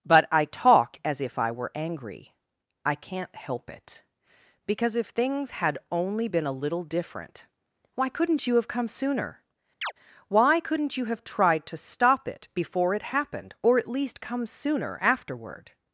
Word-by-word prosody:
But 160 -1 +8
I 155 -1 +5
talk 235 - +5
as 145 -2 -1
if 130 -3 -5
I 115 - +1
were 120 +1 -6
angry. 150 - -8 0.5
I 150 0 +1
can't 185 +5 -9
help - - -8
it, - - -7 0.6
because 230 +2 0
if 235 -2 0
things 270 +3 -2
had 145 -3 0
only 200 +7 -1
been 170 -8 -1
a 135 - -1
little 145 +6 -4
different... 165 +2 -6 0.5
"Why 265 0 +1
couldn't 325 -1 0
you 240 - +2
have 235 -2 +3
come 245 -1 -2
sooner? 270 +4 -2 0.9
Why 240 +11 +6
couldn't 300 -5 -2
you 250 - -2
have 230 0 -5
tried 165 -5 +3
to 165 - -7
stop 250 +10 +4
it - - -10
before 180 +1 0
it 210 +5 -5
happened, 285 +1 -3
or 245 +2 +6
at 240 - 0
least 265 +1 -3
come 240 0 -5
sooner, 290 +5 -2
afterward?" 140 - -1
215 Hz, 165 wpm, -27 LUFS, 160-255 Hz, 0.9 s, But